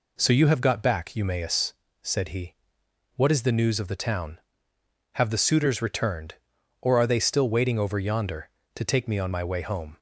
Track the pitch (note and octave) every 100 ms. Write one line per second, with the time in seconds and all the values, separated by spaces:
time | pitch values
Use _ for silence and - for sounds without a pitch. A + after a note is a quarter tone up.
0 | _ - - B2 D3+ D3 B2+ A2+ B2+ G2
1 | - A2 G2 F2+ E2 - - _ _ _
2 | - - F#2+ F#2 F2 _ _ _ _ _
3 | _ - C#3 D3 B2 A2+ A2+ G#2+ F#2+ G2
4 | - G2 D#2 D#2+ _ _ _ _ _ _
5 | _ - A#2 A2+ - D#3 C#3+ A#2 A#2 -
6 | A2 E2 D#2+ - _ _ _ _ B2+ A#2+
7 | A#2+ A#2 - C#3+ B2 A#2 B2 A2+ G2+ G2+
8 | G2 A2 G2 D#2 - _ _ - A2 C3+
9 | - G2+ F#2 F2+ F2+ F2+ F2+ F#2+ D#2 D2+